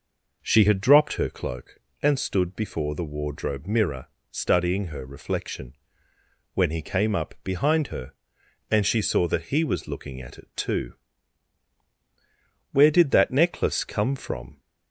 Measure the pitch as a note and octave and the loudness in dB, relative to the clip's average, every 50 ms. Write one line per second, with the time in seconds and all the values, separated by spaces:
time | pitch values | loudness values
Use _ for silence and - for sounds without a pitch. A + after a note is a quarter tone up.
0 | _ _ _ _ _ _ _ _ _ - - A2+ G2+ G#2 G#2 G2 - B2 C#3+ D3+ | _ _ _ _ _ _ _ _ _ 2 4 4 4 4 2 0 4 6 6 6
1 | D3 - - - D2 C2+ - - - C#2 B1 B1+ - - - _ _ _ _ _ | 6 2 -4 -4 -4 -4 -4 -6 -6 -6 -6 -6 -10 -16 -20 _ _ _ _ _
2 | - D3 C#3+ - - - - G2 F#2 F2 - - G#2+ - - E2 D2 D2 D2+ D#2+ | 0 0 0 0 -2 0 2 2 0 0 -2 -6 -6 -4 -4 -4 -2 -2 -2 -4
3 | E2+ D2+ D2 D2 D2 D2 C#2 - - D2 C#2+ C2+ D2 F#2+ G#2+ A#2 G#2 D#2+ C2+ C2 | -6 -6 -4 -4 -4 -4 -6 -4 -4 -4 -4 -4 -4 0 2 2 2 2 0 -6
4 | C2+ _ _ _ _ _ - - - - F#2+ F2+ F2 F2 F2+ G2 G2+ E2 D2 C#2 | -10 _ _ _ _ _ -8 -6 0 2 2 2 2 0 0 0 -2 -4 -6 -8
5 | C2 C2 C#2 C2+ - - F#2+ F2 - - - - C#2 B1 C2+ _ _ _ _ _ | -8 -8 -12 -12 -4 -2 -2 -2 -2 -6 -10 -10 -10 -12 -14 _ _ _ _ _
6 | _ _ _ _ _ _ _ _ _ _ _ F#2+ F2+ D2+ D#2+ D#2+ D2+ - - F#2+ | _ _ _ _ _ _ _ _ _ _ _ 0 0 2 0 -4 -6 -2 -2 0
7 | G#2+ A2 G#2 E2+ D#2 _ - - _ F#2+ F#2 F2 C3+ D3 D#3 D#3+ D3 - - C#2 | 0 2 0 -2 -2 _ -8 -10 _ -6 -4 -2 0 0 0 0 -2 -4 -6 -8
8 | B1+ C2 _ _ _ _ _ _ _ _ _ _ _ _ A2 G#2+ G2 - - A2+ | -8 -10 _ _ _ _ _ _ _ _ _ _ _ _ 0 0 2 2 0 0
9 | G2 - - G2+ F2 E2 E2+ E2 - - C3+ D#3 E3 C#3 G2 D#2+ - - D2 - | 0 2 2 2 2 2 0 -2 -2 -2 -2 -2 0 0 -2 -2 -2 -6 -8 -6
10 | - C#2 C2 C2 B1+ A#1+ - - - _ _ - - - A2 F2 B1+ A#1+ - _ | -6 -10 -8 -8 -10 -10 -12 -16 -20 _ _ -8 -4 -2 -2 -2 -2 -6 -10 _
11 | _ _ _ _ _ _ _ _ _ _ _ _ _ _ _ _ _ _ _ _ | _ _ _ _ _ _ _ _ _ _ _ _ _ _ _ _ _ _ _ _
12 | _ _ _ _ _ _ _ _ _ _ _ _ _ _ - C3+ C#3+ D#3 D3 F3 | _ _ _ _ _ _ _ _ _ _ _ _ _ _ 4 6 6 6 6 4
13 | E3+ C#3 A#2 G2 G2 - B2+ C3 E3+ F3 - - - D#2+ - - - - - - | 4 6 6 4 4 4 4 2 2 2 2 -2 -2 0 0 -2 -6 -4 -2 -2
14 | G#2 B2+ C#3 B1+ - - - B1 A#1+ - C2+ _ _ _ _ _ _ _ | 0 0 -2 -4 -4 -6 -6 -6 -6 -12 -16 _ _ _ _ _ _ _